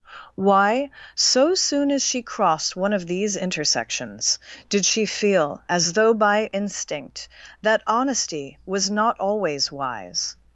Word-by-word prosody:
Why, 200 +8 +3 0.2
so 275 +7 +5
soon 285 -6 +1
as 275 -2 +1
she 250 -2 0
crossed 175 -9 0
one 195 +2 -1
of 200 -4 -2
these 185 +3 -2
intersections, 125 - -1 0.3
did 200 -1 0
she 215 +4 +3
feel, 190 -7 0
as 175 -1 +2
though 220 +3 +4
by 215 0 +2
instinct, 195 -1 -7 0.3
that 215 +1 +2
honesty 215 - -1
was 195 +1 -1
not 215 +3 0
always 190 -9 -1
wise? 115 -11 -5
200 Hz, 130 wpm, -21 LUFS, 175-220 Hz, 0.3 s, so